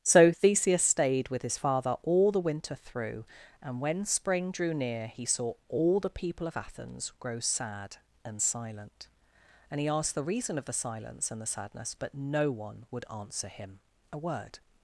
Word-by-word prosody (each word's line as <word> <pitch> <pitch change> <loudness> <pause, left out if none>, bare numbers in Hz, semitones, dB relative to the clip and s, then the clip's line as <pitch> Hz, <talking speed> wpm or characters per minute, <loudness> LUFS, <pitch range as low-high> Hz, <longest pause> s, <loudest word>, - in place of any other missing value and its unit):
So 170 -2 +11
Theseus 185 +1 +5
stayed 130 -1 +4
with 125 -1 -4
his 120 - -2
father 130 -3 +1
all 185 +5 +6
the 200 - +2
winter 155 -4 -3
through, 110 -3 -8 0.4
and 130 -2 -8
when 160 +7 -1
spring 185 -3 +1
drew 175 -3 -1
near, 120 -6 -4
he 120 +1 -10
saw 120 -1 +1
all 170 +5 +3
the 190 - -3
people 175 -2 -6
of 165 - -7
Athens 60 +1 -8
grow 120 -2 -6
sad 100 -3 -2 0.3
and 105 -3 -8
silent. 110 -2 -2 0.6
And 145 - -4
he 150 - 0
asked 155 +1 +1
the 150 - -2
reason 180 - -2
of 135 - -12
the 120 - -8
silence 115 -3 -3
and 110 0 -9
the 110 - -10
sadness, 110 +1 -5
but - - -8
no 145 +1 0
one 105 -1 -11
would 125 -1 -8
answer 105 -1 -6
him 95 -1 -15 0.3
a 155 - -9
word. 165 0 -7
130 Hz, 180 wpm, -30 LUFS, 110-165 Hz, 0.6 s, So